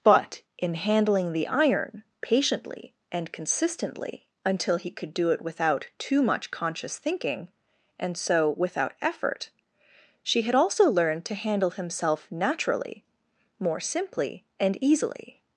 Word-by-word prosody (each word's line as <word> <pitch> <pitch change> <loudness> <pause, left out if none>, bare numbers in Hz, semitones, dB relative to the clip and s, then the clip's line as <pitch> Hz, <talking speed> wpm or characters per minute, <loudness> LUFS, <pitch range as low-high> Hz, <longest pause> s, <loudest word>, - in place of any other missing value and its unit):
But - - +6 0.2
in 175 -2 -2
handling 205 -1 +2
the 160 -1 -1
iron 260 -6 +2 0.2
patiently 260 +5 0 0.2
and 175 -2 -4
consistently 330 - -2 0.2
until 190 -2 +2
he 175 0 -7
could 175 -3 -10
do 170 0 +1
it - - +1
without 165 -1 0
too 280 0 +2
much 240 - +1
conscious 165 0 -4
thinking, 325 +5 -3 0.5
and 175 -1 -4
so 165 -3 +3
without 180 +1 -1
effort, 315 +2 -2 0.7
she 235 - +3
had 240 +2 -1
also 350 +6 +6
learned 165 - +2
to 215 - -4
handle 205 -3 0
himself 170 -4 -2
naturally, 440 - -1 0.5
more - - -1
simply 365 +4 -3 0.2
and 195 -1 +2
easily. 310 - +1
195 Hz, 130 wpm, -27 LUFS, 170-285 Hz, 0.7 s, But